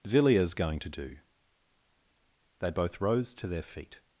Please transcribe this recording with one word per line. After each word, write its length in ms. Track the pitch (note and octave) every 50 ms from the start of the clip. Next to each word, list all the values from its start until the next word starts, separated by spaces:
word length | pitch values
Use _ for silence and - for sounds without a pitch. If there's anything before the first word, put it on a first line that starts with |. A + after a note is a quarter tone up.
| -
Villiers 520 | G2+ A2 C#3+ C#3+ C#3+ A#2+ F#2+ F2+ E2+ -
going 240 | - F2+ D#2+ D#2 D2
to 100 | - D#2+
do.' 300 | D2 - C#2 B1+ B1 C2+ _ _ _ _ _ _ _ _ _ _ _ _ _ _ _ _ _ _ _ _ _ _ _ _ _ _ _
They 140 | _ - F2+
both 300 | D#2 F#2 F2 F2 - -
rose 340 | G2 G2+ A2+ B2 B2 - -
to 120 | - -
their 140 | F2+ F2 E2
feet. 400 | D#2 - - - D2 _ - - _ _ _ _